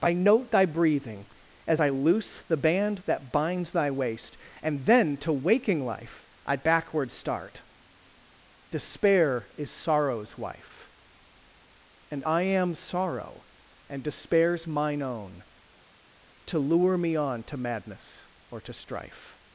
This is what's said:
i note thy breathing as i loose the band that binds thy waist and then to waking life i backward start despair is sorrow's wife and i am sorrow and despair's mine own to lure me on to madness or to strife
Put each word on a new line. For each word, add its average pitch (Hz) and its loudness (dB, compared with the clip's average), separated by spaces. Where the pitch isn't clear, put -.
i 175 4
note 202 4
thy 190 6
breathing 147 0
as 160 2
i 147 4
loose 147 0
the 160 0
band 185 0
that 143 -2
binds 170 0
thy 147 0
waist 127 -4
and 143 -2
then 180 4
to 165 0
waking 160 2
life - -8
i 139 0
backward 156 0
start 104 -6
despair 160 2
is 147 -6
sorrow's 139 0
wife - -12
and 139 -6
i 165 2
am 185 2
sorrow 175 -6
and 139 -6
despair's 165 0
mine 147 -2
own 101 -8
to 165 -2
lure 175 4
me 165 0
on 135 -2
to - -8
madness 113 -8
or 117 -10
to - -12
strife - -12